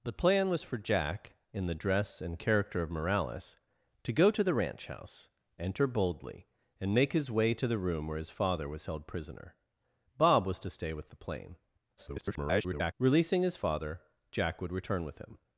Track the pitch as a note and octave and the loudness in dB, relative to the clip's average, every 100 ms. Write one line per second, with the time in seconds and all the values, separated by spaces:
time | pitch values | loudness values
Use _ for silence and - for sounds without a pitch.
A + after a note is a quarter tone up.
0 | A#2+ - F3 G3 F#3+ F3 - A#2 G2+ G2 | -8 2 4 4 2 -2 -4 -8 0 2
1 | D2+ G2 - _ _ G#2 F2+ D#2+ G2 F#2+ | 2 -4 -10 _ _ -4 -2 0 2 2
2 | G#2 - E2+ E2+ - G#2+ G2 F2+ D#2+ D#2+ | 0 -6 -6 -4 2 2 2 -2 -2 -2
3 | E2 G2+ C2+ A1+ - - _ _ _ _ | 0 0 0 -6 -12 -18 _ _ _ _
4 | - A#2 G3 G#3+ F#3+ C3+ D#2+ - - - | -2 4 4 4 2 2 0 -4 -12 -12
5 | - - - _ _ - F2 G2 C#3 A#2 | -12 -18 -20 _ _ -6 -4 0 0 4
6 | F#2 D#2 C2 - _ _ _ _ F#2+ A2 | 2 0 -10 -14 _ _ _ _ 2 4
7 | C#3 E3 C3+ A2 A2+ A#2 B2 A2+ F#2 D#2+ | 4 2 2 2 4 2 0 0 0 0
8 | D#2 D#2 D#2+ - F#2+ F2 C#2+ D#2 - D#2 | -2 -4 -6 -2 0 0 -2 -6 -6 -6
9 | C#2+ F2 D2+ A#1+ A#1+ _ _ _ _ _ | -6 -8 -8 -14 -16 _ _ _ _ _
10 | _ - E3 C3+ F#2+ F2+ F#2 - E2 D#2 | _ 2 6 6 2 -4 -6 -6 -6 -6
11 | - - - C#2+ G1+ F2 _ _ _ - | -10 -14 -10 -8 -10 -20 _ _ _ -18
12 | - C#2+ - - D2 F#2+ F#2 D2+ E2+ - | -10 -6 -6 -4 0 0 0 -2 -4 0
13 | B2+ D3+ E3 F3+ F3+ - F2+ D#2 D#2 - | 2 4 2 2 0 0 -2 -2 -4 -8
14 | _ _ _ - E2+ - F2 F#2 - F#2+ | _ _ _ -2 -2 -2 -4 -6 -2 -2
15 | D#2+ - - - _ | -2 -10 -16 -18 _